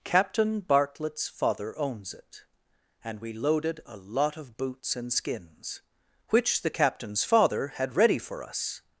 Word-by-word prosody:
Captain 215 +4 +3
Bartlett's 150 -2 +1
father 105 +1 -2
owns 125 -10 -4
it, - - -18 0.6
and 110 -2 -8
we 115 0 -7
loaded 155 +6 0
a 115 - -13
lot 125 +10 -1
of 135 -8 -13
boots 130 -1 -3
and 120 0 -3
skins, 85 -10 -4 0.5
which - - +4
the - - 0
Captain's 105 -1 +1
father 220 -10 +4
had 130 0 -3
ready 220 +6 +6
for - - -8
us. - - -4
140 Hz, 145 wpm, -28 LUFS, 115-160 Hz, 0.6 s, ready